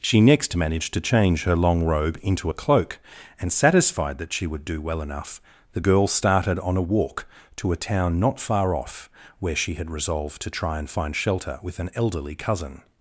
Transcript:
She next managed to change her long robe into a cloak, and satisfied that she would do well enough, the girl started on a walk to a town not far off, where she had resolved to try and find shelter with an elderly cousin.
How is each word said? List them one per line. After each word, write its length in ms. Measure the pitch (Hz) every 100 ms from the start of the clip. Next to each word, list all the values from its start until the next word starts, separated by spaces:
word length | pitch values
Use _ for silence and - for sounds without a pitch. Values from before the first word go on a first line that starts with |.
She 160 | - 110
next 360 | 117 147 -
managed 380 | 87 80 82 -
to 40 | -
change 440 | - 117 95 82
her 120 | 90
long 280 | 85 87 85
robe 360 | 82 78 78 78
into 260 | 92 92 82
a 60 |
cloak, 460 | - - 143 - - - - - -
and 100 | 87
satisfied 680 | - 143 185 - - 73 71
that 140 | 82
she 140 | - 85
would 180 | 76
do 160 | 78 78
well 200 | 78 80
enough, 400 | 73 71 - - _ _ _
the 80 | -
girl 280 | 95 95 98
started 520 | - 101 95 92 87
on 180 | 90 92
a 60 |
walk 440 | 87 107 76 - - - - -
to 160 | 92
a 40 | 85
town 420 | - 101 90 85
not 200 | 117 -
far 360 | - 104 95
off, 340 | 80 - - - - - _
where 160 | 90
she 200 | 76 -
had 140 | 82 82
resolved 520 | 78 78 78 73 -
to 80 | -
try 260 | - 82 78
and 120 | 76
find 280 | - 76 -
shelter 420 | - 92 - 67
with 160 | 90 -
an 100 | 87
elderly 400 | - 117 82 71
cousin. 480 | 78 - 98 73 65 _ _